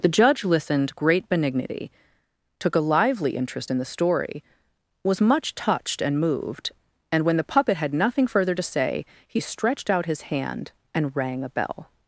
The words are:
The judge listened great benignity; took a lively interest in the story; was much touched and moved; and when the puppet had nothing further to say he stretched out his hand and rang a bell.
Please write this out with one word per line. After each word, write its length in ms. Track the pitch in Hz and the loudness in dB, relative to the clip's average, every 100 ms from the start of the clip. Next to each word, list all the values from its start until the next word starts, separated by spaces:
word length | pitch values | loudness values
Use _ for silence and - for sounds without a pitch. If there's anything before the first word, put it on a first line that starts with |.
The 60 | 175 | 2
judge 360 | 165 240 294 | 6 4 4
listened 520 | 196 165 - 143 139 | 2 0 2 0 0
great 340 | - 151 180 - | 0 2 2 2
benignity; 600 | 170 147 131 - - - _ _ _ _ _ _ _ | 0 0 -2 -4 -8 -10 _ _ _ _ _ _ _
took 180 | 180 | 0
a 40 | 165 | 0
lively 560 | 156 156 233 240 143 | 2 4 2 2 -2
interest 360 | 127 127 - - | -2 -4 -6 -4
in 100 | 131 | -4
the 60 | |
story; 580 | 131 - 170 165 - 156 _ _ _ _ _ _ | -4 -2 0 0 -2 -10 _ _ _ _ _ _
was 160 | 190 190 | -2 2
much 360 | 214 294 - | 4 4 0
touched 460 | - - 170 - - | -4 0 0 -2 -4
and 200 | 143 143 | -2 0
moved; 500 | 165 143 - - - _ _ _ _ | 0 0 -4 -8 -12 _ _ _ _
and 140 | 160 | 0
when 100 | 160 | 2
the 80 | 165 | 0
puppet 340 | - 277 269 170 | 2 2 2 0
had 160 | 151 | -2
nothing 340 | 143 214 277 254 | 0 0 0 0
further 280 | 208 185 | 2 0
to 80 | 175 | -2
say 420 | - 147 131 - - - _ | -4 -2 -2 -2 -8 -20 _
he 140 | - | -6
stretched 500 | - - 220 277 - | -6 -4 -2 -2 -2
out 140 | 185 | -2
his 180 | 170 156 | -2 -6
hand 480 | - 143 135 127 143 _ _ | -4 -4 -4 -8 -12 _ _
and 220 | 165 147 139 | -4 -2 -2
rang 260 | 131 127 | -4 -4
a 60 | 131 | -6
bell. 400 | - 95 - 156 _ | -4 -6 -8 -14 _